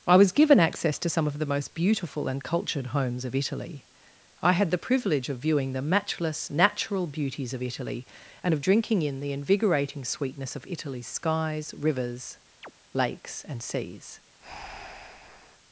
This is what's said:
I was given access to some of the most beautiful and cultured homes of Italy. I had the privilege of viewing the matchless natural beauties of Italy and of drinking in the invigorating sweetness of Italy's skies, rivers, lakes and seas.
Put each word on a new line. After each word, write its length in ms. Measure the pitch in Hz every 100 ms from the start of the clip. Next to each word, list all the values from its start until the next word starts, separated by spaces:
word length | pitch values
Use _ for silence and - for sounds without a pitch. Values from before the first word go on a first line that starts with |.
| -
I 100 | 180
was 140 | 196
given 280 | - 294 247
access 380 | 165 156 156 -
to 100 | 170
some 180 | - 151
of 100 | 143
the 80 |
most 300 | 143 143 143
beautiful 520 | - 180 220 160 151 135
and 160 | 135
cultured 440 | - 170 147 147 123
homes 360 | 135 131 123
of 120 | 123
Italy. 500 | 131 139 127 117 147 _ _ - _ _ _
I 120 | 180
had 180 | 180 185
the 80 | 175
privilege 500 | - 254 220 147 127
of 80 | 127
viewing 360 | 151 151 135
the 80 | 131
matchless 680 | 143 190 196 - 165 151 -
natural 560 | 147 196 - - 196
beauties 480 | 175 147 139 - 123
of 80 | 123
Italy 460 | 123 - 123 117 123 - - -
and 120 | 180
of 80 | 151
drinking 400 | 160 208 - 214
in 180 | 147 135
the 140 | 143
invigorating 720 | 139 143 196 202 151 143 139 127
sweetness 500 | - 135 139 135 131
of 100 | -
Italy's 380 | 180 147 127 120
skies, 680 | - 165 160 160 156 147 -
rivers, 600 | 151 131 123 123 - - _ _ - _ _
lakes 520 | 135 127 - - - -
and 160 | 120
seas. 560 | - 135 87 95 - - _ _ - - - - - - - - - - - _ _